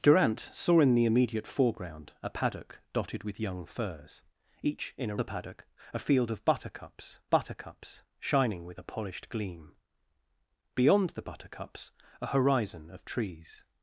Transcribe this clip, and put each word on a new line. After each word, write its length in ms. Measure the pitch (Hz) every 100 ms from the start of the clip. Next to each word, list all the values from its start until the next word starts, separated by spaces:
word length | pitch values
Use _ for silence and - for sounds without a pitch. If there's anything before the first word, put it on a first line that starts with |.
Durant 480 | 147 170 139 107 -
saw 280 | - - 170
in 160 | 139
the 100 | 120
immediate 400 | 117 117 123 110
foreground 680 | - - 123 110 87 78 78 _
a 60 | -
paddock 500 | - 123 87 - - _
dotted 320 | 123 104 107
with 160 | 107 98
young 280 | 104 92 82
firs, 560 | - 104 78 73 - _ _ _ _
each 320 | 151 143 - -
in 140 | 117
a 60 | 104
the 80 |
paddock 420 | 113 113 92 - - _ -
a 40 | 117
field 320 | - 135 117
of 140 | 110
buttercups 760 | - 139 - - 80 - - - _
buttercups 720 | 156 - - - - - - _ _
shining 440 | - 139 127 92
with 140 | 85 87
a 60 |
polished 460 | - - 101 - -
gleam, 420 | 110 101 85 78 _ _ _ _ _ _ _ _ _ _ -
beyond 340 | 127 202 185
the 120 | -
buttercups 680 | - 76 - - 98 - - _ _ -
a 60 | 117
horizon 600 | 135 135 131 104 82 80
of 160 | 92
trees. 600 | - - 104 82 80 - _ _